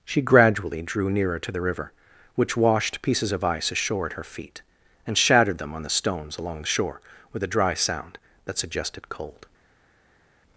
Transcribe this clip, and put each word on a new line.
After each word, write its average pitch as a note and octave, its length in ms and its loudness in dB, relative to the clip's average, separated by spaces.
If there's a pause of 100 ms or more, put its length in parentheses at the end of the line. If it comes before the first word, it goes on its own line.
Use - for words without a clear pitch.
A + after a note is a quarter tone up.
She - 180 0
gradually A2 600 6
drew G2 300 -2
nearer F#2+ 260 0
to - 140 -8
the F2+ 100 -4
river, F2 320 -4 (400)
which - 240 2
washed A2+ 440 4
pieces A#2 300 0
of F#2 120 -2
ice E2 280 0
ashore F#2 360 -2
at D2+ 60 -8
her D#2+ 100 -10
feet - 400 -14 (420)
and G#2+ 120 -2
shattered G#2+ 420 2
them D2 140 -10
on D#2 100 -10
the D2+ 60 -12
stones D#2+ 480 -4
along E2 240 -8
the D2+ 60 -8
shore F2+ 360 -4 (320)
with G2 100 -4
a F#2 100 -6
dry F#2 200 2
sound - 440 -4 (280)
that - 120 -6
suggested - 520 -6
cold. - 380 -12 (1080)